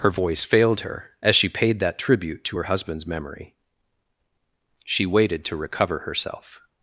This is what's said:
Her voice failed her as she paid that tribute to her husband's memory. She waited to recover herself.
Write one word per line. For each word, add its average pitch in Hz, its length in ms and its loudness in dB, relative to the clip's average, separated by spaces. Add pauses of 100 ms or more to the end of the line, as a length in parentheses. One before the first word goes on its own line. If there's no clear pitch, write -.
Her 104 80 6
voice 87 340 0
failed 113 380 4
her - 300 -12 (100)
as 107 140 4
she - 120 4
paid 110 320 0
that 90 200 -2
tribute 87 460 0
to - 120 -4
her 87 80 -4
husband's 85 420 -4
memory. 78 500 -8 (1300)
She - 200 -2
waited 90 420 2
to 85 100 -4
recover 78 420 -2
herself. - 640 -6 (220)